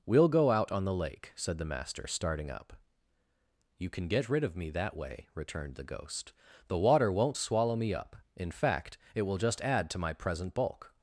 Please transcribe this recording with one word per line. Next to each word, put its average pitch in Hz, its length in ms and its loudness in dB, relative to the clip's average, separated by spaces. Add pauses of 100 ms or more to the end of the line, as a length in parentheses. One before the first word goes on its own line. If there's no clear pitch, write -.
"We'll 143 240 8
go 147 220 6
out 107 200 2
on 98 140 0
the 95 80 0
lake," 87 420 -4
said 85 220 -4
the 80 80 -4
master, 67 420 -6
starting 78 420 -2
up. - 240 -10 (1040)
"You 90 120 -4
can 90 180 -6
get 113 220 0
rid 147 140 2
of 92 120 -4
me 85 160 -4
that 85 240 -2
way," 65 400 -8
returned 73 400 -8
the 69 80 -12
ghost. - 500 -10 (340)
"The 92 100 0
water 117 340 6
won't 117 260 2
swallow 117 400 2
me 113 180 0
up; - 240 -8 (180)
in 87 160 -4
fact, - 460 -2 (180)
it 110 80 0
will 98 140 0
just 113 240 0
add 117 300 0
to - 80 -6
my 82 140 -2
present 87 400 -4
bulk." - 400 -4 (100)